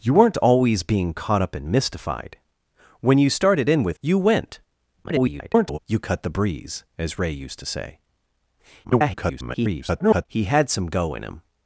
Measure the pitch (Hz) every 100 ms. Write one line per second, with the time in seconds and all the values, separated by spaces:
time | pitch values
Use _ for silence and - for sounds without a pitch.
0 | 113 156 233 - 120 123 127 104 87 107
1 | 87 80 - 104 92 73 71 117 - -
2 | - 62 - - _ _ _ _ _ _
3 | 117 135 139 - 190 180 120 160 92 82
4 | 143 190 190 226 - - _ _ _ _
5 | - 147 127 143 - 233 196 147 - 107
6 | - 92 90 82 104 80 - - _ -
7 | 82 - 87 71 67 - - - 50 -
8 | _ _ _ _ _ _ _ - - 120
9 | 147 90 90 65 60 64 113 80 - 85
10 | 214 196 - 113 98 147 143 - 85 90
11 | 82 62 53 80 _ _